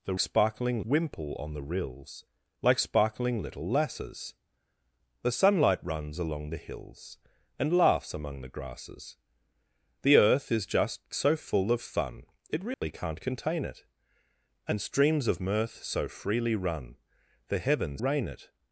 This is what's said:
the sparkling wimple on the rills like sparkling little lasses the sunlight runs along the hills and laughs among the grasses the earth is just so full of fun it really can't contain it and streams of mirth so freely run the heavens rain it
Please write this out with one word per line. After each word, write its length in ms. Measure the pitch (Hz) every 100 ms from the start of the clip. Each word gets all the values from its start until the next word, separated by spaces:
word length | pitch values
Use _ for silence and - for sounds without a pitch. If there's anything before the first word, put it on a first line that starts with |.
the 100 | - 92
sparkling 640 | - 110 110 - 123 120
wimple 500 | 104 151 165 - 76 -
on 180 | 78
the 80 | 76
rills 600 | 71 90 71 65 67 - _ _ _ _
like 160 | 123 131
sparkling 640 | - 113 110 - 123 120
little 260 | 71 69 85
lasses 680 | 127 151 - 64 53 - _ _ _ _ _ _ _ _ _
the 80 | 123
sunlight 520 | - 190 196 120 92
runs 360 | 80 78 76 76
along 320 | 82 76 76
the 80 | 78
hills 580 | - 60 50 58 - - _ _ _ _
and 180 | 139
laughs 380 | 175 160 80 -
among 300 | 78 76 69
the 60 | 65
grasses 680 | - 67 62 - - - - _ _ _ _ _ _ _ _
the 140 | 139 139
earth 340 | 107 139 -
is 160 | 113 -
just 480 | 98 104 - _
so 200 | - 147
full 360 | 156 - 101 98
of 100 | 98
fun 440 | - - 67 58 - _ _
it 120 | 160
really 280 | 196 262 80
can't 300 | - 85 80
contain 440 | - 127 160 170
it 200 | 87 - _ _ _ _ _ _ _ _ -
and 120 | 107
streams 480 | - - 147 156 117
of 140 | 85
mirth 460 | 90 107 113 -
so 240 | - - 71
freely 480 | - 98 117 117 107
run 400 | 90 80 60 - _ _ _ _ _
the 140 | 95
heavens 420 | 127 143 82 71
rain 320 | 127 147 90
it 240 | 62 - _ _